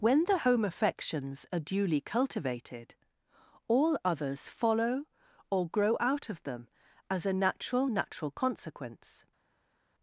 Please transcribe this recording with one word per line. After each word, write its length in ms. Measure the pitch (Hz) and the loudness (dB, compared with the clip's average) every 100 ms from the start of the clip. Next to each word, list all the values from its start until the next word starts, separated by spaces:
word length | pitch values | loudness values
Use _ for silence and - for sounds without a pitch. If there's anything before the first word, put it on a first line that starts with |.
When 220 | 214 285 | 4 4
the 260 | 349 370 247 | 4 2 4
home 160 | 240 | 2
affections 800 | 202 - 208 - - 151 135 135 - | 2 0 -2 -2 -6 -4 -4 -10 -6
are 80 | 175 | -6
duly 400 | 147 190 196 147 | -2 0 2 0
cultivated 960 | - 233 269 208 135 123 - 120 117 - _ _ _ _ _ - - | 0 -2 0 -2 -4 -4 -8 -14 -14 -20 _ _ _ _ _ -20 0
all 320 | 247 320 320 | 2 4 2
others 420 | 185 156 139 139 - | 0 0 -2 -4 -8
follow 600 | - 233 220 233 254 302 _ _ _ _ | 0 2 2 2 -2 -6 _ _ _ _
or 180 | 190 175 | -2 0
grow 280 | 214 208 233 | 2 2 2
out 300 | - 185 - | 0 0 -4
of 120 | 185 | -8
them 240 | - 123 123 _ _ _ _ | -8 -10 -12 _ _ _ _
as 160 | 185 196 | -2 0
a 60 | |
natural 560 | 190 190 - - 247 277 | 2 2 0 -2 0 2
natural 440 | 208 - - 147 | 0 -2 -4 -6
consequence. 960 | - 254 - - - 123 175 - - - _ _ _ _ _ _ _ | -2 -2 -2 -10 -10 -12 -12 -18 -18 -20 _ _ _ _ _ _ _